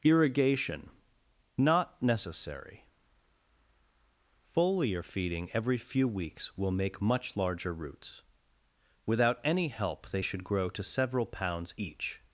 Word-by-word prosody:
Irrigation: 140 -4 +4 0.7
Not 160 +6 +4
necessary. 110 -9 -1 1.7
Foliar 165 - +2
feeding 90 -2 -4
every 125 +3 +1
few 130 +3 +1
weeks 95 -9 -5
will 95 0 0
make 95 +1 -2
much 125 +4 +1
larger 90 -2 -1
roots. 80 -4 -11 0.8
Without 120 +2 +3
any 165 +3 +3
help 100 - -5
they 95 -1 -2
should 95 0 -3
grow 95 -1 0
to 100 - -6
several 130 +1 +1
pounds 85 -3 -4
each. 100 -8 -5
110 Hz, 110 wpm, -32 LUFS, 90-130 Hz, 1.7 s, Irrigation